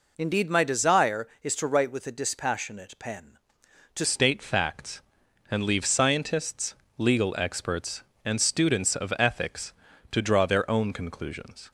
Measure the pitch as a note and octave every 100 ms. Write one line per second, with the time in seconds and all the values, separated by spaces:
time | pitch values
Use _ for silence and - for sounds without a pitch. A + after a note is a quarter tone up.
0 | _ - D#3+ F#3+ F3 E3+ D3 B2 D3+ F#3
1 | C3 G#2+ A2+ _ D3 - D3 C#3 C3+ B2+
2 | - A#2+ C3+ - C3+ A2+ - G#2 F#2 -
3 | B2 G2+ D2+ _ _ _ _ _ _ -
4 | D#3+ - C3+ C#3+ - G2 D#2+ - - -
5 | _ _ _ _ _ G#2+ G2+ G2+ - -
6 | - D3 D3 D#3+ - - - - _ -
7 | A2+ B2 G2 - F2+ - - E2+ - -
8 | _ _ G#2+ A2 - - E3 G#2+ F#2+ -
9 | G2 - A#2+ - - - - _ - -
10 | _ A2+ G#2 G#2 F#2+ G2 - A2+ G#2+ F#2+
11 | F2 - D#2 D2 - - -